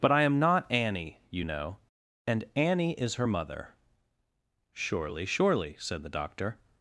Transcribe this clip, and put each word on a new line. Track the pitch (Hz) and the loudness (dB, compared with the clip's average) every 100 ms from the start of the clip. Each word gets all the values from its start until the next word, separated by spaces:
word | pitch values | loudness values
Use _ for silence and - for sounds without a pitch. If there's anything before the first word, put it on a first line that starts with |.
But | 139 | 4
I | 143 | 4
am | 147 143 | 4 4
not | 160 180 - | 4 2 2
Annie, | 123 113 95 80 - _ | 0 2 -2 -6 -12 _
you | 90 | -4
know; | 80 76 76 98 _ _ _ _ - | -4 -4 -6 -10 _ _ _ _ -2
and | 110 - 135 | -2 -2 0
Annie | 160 180 170 | 2 2 0
is | 160 123 - | 0 -2 0
her | |
mother.' | 123 95 78 71 - _ _ _ _ _ _ _ _ _ _ | 0 0 -2 -8 -12 _ _ _ _ _ _ _ _ _ _
'Surely, | - - 92 78 78 | -8 -4 -4 -4 -6
surely,' | 98 - 196 143 78 - | -4 0 2 2 -2 -8
said | - 85 | -8 -6
the | 73 | -4
Doctor. | 73 76 - 95 117 _ _ | -6 -6 -4 -6 -6 _ _